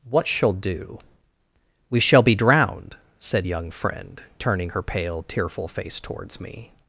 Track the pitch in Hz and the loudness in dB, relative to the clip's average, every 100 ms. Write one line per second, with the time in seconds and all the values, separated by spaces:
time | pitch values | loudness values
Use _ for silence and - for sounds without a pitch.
0 | 120 143 - - 120 95 98 85 - - | 2 0 2 2 2 2 -2 -4 -8 -16
1 | - _ _ _ _ _ _ _ _ 120 | -20 _ _ _ _ _ _ _ _ 2
2 | - 139 120 107 117 151 101 - 90 - | 6 8 6 4 6 4 2 -2 -14 -20
3 | _ _ - 110 90 85 85 - 101 - | _ _ 0 0 0 -4 -6 -4 -4 -4
4 | 92 - - _ 123 95 87 92 - 98 | -14 -18 -20 _ -2 0 -2 -4 -4 -4
5 | 85 82 82 - 85 - 85 - - - | -2 -4 -4 -4 -2 -4 -8 -8 -6 -8
6 | - - - - - - 117 _ | -8 -10 -10 -12 -12 -14 -18 _